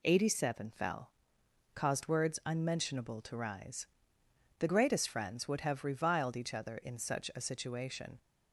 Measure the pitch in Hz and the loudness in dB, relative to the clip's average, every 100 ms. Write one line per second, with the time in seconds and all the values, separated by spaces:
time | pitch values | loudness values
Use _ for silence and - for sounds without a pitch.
0 | - 185 214 - 131 113 110 - 92 104 | 6 6 6 4 0 0 -8 -2 -2 -2
1 | - _ _ _ _ _ _ - 147 139 | -10 _ _ _ _ _ _ 0 2 2
2 | - 160 160 - - 160 165 165 - 135 | 2 2 2 0 -2 0 2 0 0 -2
3 | 117 110 - 117 113 98 - - - _ | -4 -8 -6 -4 -4 -4 -8 -10 -12 _
4 | _ _ _ _ _ _ 160 190 269 214 | _ _ _ _ _ _ 2 4 4 2
5 | - 117 101 120 - 143 156 135 143 135 | 0 -2 -4 -6 -4 -2 0 0 -2 0
6 | 165 170 131 120 120 110 113 113 - 120 | 2 2 2 -2 -4 -6 -6 -8 -8 -8
7 | - 113 - - - 131 131 120 131 - | -4 -4 -4 -6 -6 -6 -6 -6 -6 -8
8 | - - _ _ _ | -10 -14 _ _ _